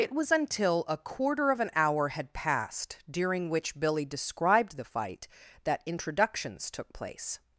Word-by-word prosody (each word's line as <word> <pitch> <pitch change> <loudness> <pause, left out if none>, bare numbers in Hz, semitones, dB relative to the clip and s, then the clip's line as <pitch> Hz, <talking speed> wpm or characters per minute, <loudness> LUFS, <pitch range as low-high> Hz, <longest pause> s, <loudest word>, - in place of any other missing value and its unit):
It 455 - 0
was 310 +2 -1
until 210 - +3
a 155 0 -1
quarter 275 - +1
of 260 -3 0
an 225 -4 +1
hour 150 -2 +4
had 145 -1 -7
passed, - - -2
during 180 +1 -1
which 160 -2 -1
Billy 155 -1 +1
described 170 - +3
the 125 - -8
fight, - - -6 0.4
that - - 0
introductions 170 +6 -1
took - - -11
place. - - -7
170 Hz, 160 wpm, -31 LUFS, 155-230 Hz, 0.4 s, hour